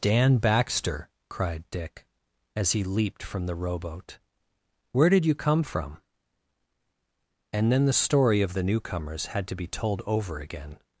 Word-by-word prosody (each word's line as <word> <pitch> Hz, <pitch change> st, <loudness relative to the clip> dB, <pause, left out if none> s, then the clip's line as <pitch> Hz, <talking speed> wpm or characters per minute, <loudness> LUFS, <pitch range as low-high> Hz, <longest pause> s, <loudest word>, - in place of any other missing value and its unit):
"Dan 125 Hz, +5 st, +5 dB
Baxter!" 115 Hz, +1 st, +1 dB, 0.2 s
cried 85 Hz, -4 st, -4 dB
Dick, 85 Hz, -3 st, -9 dB, 0.5 s
as 105 Hz, -4 st, +2 dB
he 105 Hz, -3 st, 0 dB
leaped 100 Hz, +2 st, -2 dB
from 95 Hz, -3 st, -6 dB
the 90 Hz, -, -3 dB
rowboat. 85 Hz, 0 st, -7 dB, 0.8 s
"Where 145 Hz, +7 st, +6 dB
did 185 Hz, -3 st, +5 dB
you 155 Hz, -, +4 dB
come 150 Hz, +2 st, +2 dB
from?" 80 Hz, -, -6 dB, 1.5 s
And 110 Hz, +2 st, +2 dB
then 135 Hz, +2 st, +4 dB
the 135 Hz, -, +3 dB
story 125 Hz, -8 st, +4 dB
of 95 Hz, -3 st, -1 dB
the 95 Hz, -1 st, -2 dB
newcomers 90 Hz, -6 st, -3 dB
had 100 Hz, -2 st, -4 dB
to -, -, -5 dB
be 90 Hz, -1 st, -7 dB
told 105 Hz, 0 st, -3 dB
over 105 Hz, -7 st, -3 dB
again. 75 Hz, 0 st, -12 dB
100 Hz, 155 wpm, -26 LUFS, 85-120 Hz, 1.5 s, Where